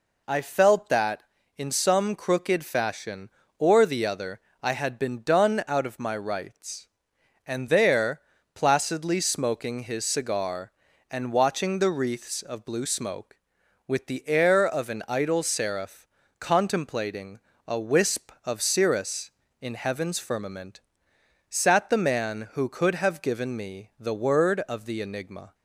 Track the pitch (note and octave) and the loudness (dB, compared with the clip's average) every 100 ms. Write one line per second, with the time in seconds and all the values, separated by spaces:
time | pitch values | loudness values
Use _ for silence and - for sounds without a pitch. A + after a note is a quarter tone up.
0 | _ _ - C#3+ - - G3 G#3 - A#2+ | _ _ -4 -4 -4 6 6 6 4 2
1 | G#2+ G#2+ _ _ _ - C#3 - - F#3 | 2 -4 _ _ _ -10 -4 0 4 2
2 | G3+ G3+ - F3+ F3+ F3+ D3+ B2 A2+ - | 2 -4 0 0 2 -2 0 -2 -2 -4
3 | - G2 F#2+ _ _ _ D#3 A3 G#3+ C3 | -12 -12 -16 _ _ _ 6 6 6 2
4 | G#2+ G2 F#2+ G2 _ _ B2+ C3 C#3 A#2+ | -2 -2 -8 -10 _ _ -4 -2 -4 -4
5 | C3 A#2+ A2+ E3+ G#3+ G#3+ - C#3+ C3 - | -6 -4 2 4 4 2 0 -2 -2 -6
6 | A#2 G#2+ G2+ G2 G2 _ - - - _ | -6 -4 -4 -6 -8 _ -16 -16 -18 _
7 | _ _ _ _ - C3 B2 E3+ A3 B2 | _ _ _ _ -8 -8 2 4 6 4
8 | A2 D3+ _ _ _ - C#3+ C#3+ - D#3+ | 2 -2 _ _ _ 0 4 4 2 -4
9 | E3 F3+ - - B2 A2+ B2 A#2+ A#2 A2+ | -2 -2 -2 0 -2 -2 -4 -8 -6 -6
10 | - D3 A#2+ G2+ F#2+ F2+ F#2 _ _ _ | -2 -4 -2 -2 -2 -6 -12 _ _ _
11 | _ C3 B2 A#2+ C3+ - F#3+ F#3+ F#3+ D#3 | _ -6 0 2 2 2 -4 0 0 2
12 | B2+ A#2+ - - - A#2 G#2+ A#2 C3+ - | -2 -2 -8 -10 -8 -12 -6 -6 -4 -4
13 | A2 F#2+ - _ _ _ _ _ - C3 | -4 -8 -12 _ _ _ _ _ -4 -4
14 | - B2+ - D#3 E3+ F#3+ G3 D3+ A#2 A2 | -4 -10 -2 2 4 4 2 -2 -4 -8
15 | - B2+ D3+ E3 D#3+ - G#2+ G2 G2 - | -4 -2 0 0 0 -2 -2 -4 -8 -14
16 | _ _ _ _ - F3 G3+ F#3 D3 A#2+ | _ _ _ _ 2 2 2 -2 -4 -4
17 | G#2+ G2+ G2 G2+ _ _ - A#2 A2 D3+ | -4 -6 -12 -18 _ _ -6 -6 2 4
18 | G3+ - - _ - A2+ - - F#3+ A2+ | 4 -2 -8 _ -8 -4 -2 2 2 2
19 | F#2+ - - _ _ _ B2+ A2+ C3 C3 | -2 -10 -12 _ _ _ -12 -4 -4 -2
20 | E3+ F3 - A2+ G2+ F#2+ F#2 - _ _ | -4 -6 -4 -6 -6 -12 -14 -20 _ _
21 | _ _ _ _ _ - F3+ F#3+ - A3+ | _ _ _ _ _ 0 4 4 2 0
22 | D#3+ B2 A2 G#2+ A2 C#3+ B2+ - F3 F3+ | 2 0 -2 -6 -8 -4 -4 0 0 2
23 | F#3+ E3 - A#2 B2+ A#2+ G2+ F#2+ G#2+ _ | -2 0 -4 -2 -4 -6 -8 -12 -16 _
24 | A2+ G#2+ B2+ C#3+ F3 G3 - A#2 G#2+ A2 | -6 -2 2 4 2 0 -4 -8 -6 -6
25 | G2+ G2+ G2 F#2+ G2 _ | -6 -8 -12 -16 -18 _